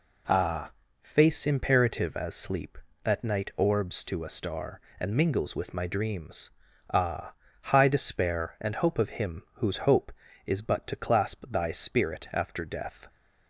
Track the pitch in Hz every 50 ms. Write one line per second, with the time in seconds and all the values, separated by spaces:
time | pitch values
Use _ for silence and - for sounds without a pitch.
0 | _ _ _ _ _ - 95 95 90 85 82 80 - - _ _ _ _ _ _
1 | _ - - - 156 160 - - - 147 143 131 - - 135 127 123 117 - -
2 | 98 80 - - 87 85 - - - - 95 85 - - _ - - _ _ _
3 | - 110 104 - - 110 104 98 98 - - - 101 101 104 104 98 90 - -
4 | - - 95 82 80 78 - - - 87 80 80 82 - - - _ - - -
5 | - 98 107 131 165 170 127 95 76 71 - - 87 - - 90 90 87 - 98
6 | 110 110 104 90 78 71 - - - - - _ - _ _ _ _ - - 92
7 | 90 85 80 - - - - _ _ _ _ _ - - - 135 139 139 139 135
8 | - - - - 92 87 85 82 82 - - _ - 107 104 - - 170 - -
9 | 107 - - - 110 90 82 85 - _ _ - - 101 - - - 139 131 -
10 | - - - _ - - - - _ - 98 98 110 - 107 101 _ - - -
11 | - - 117 107 95 - - _ - 135 107 90 85 85 82 - - - _ 123
12 | 98 80 80 - - - - 85 90 - - - 85 80 85 80 - - - -
13 | - - _ _ _ _ _ _ _